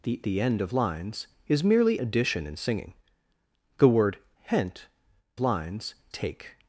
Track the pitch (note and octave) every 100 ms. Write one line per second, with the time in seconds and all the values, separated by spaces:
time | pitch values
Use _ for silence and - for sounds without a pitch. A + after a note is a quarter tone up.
0 | - A#2+ G#2+ F#2+ B2 A2 F#2 B2+ G#2+ D#2+
1 | F#2+ - - _ - D3 F#3+ A3+ A3+ A3+
2 | B2 G#2+ B2 - D2 D#2 - G#2+ - -
3 | _ _ _ _ _ _ _ - C3+ A2+
4 | G#2 - _ _ - G#3 F2+ - - _
5 | _ _ _ - B2+ F#2+ D#2+ G#2 - -
6 | _ - E2+ C2+ - -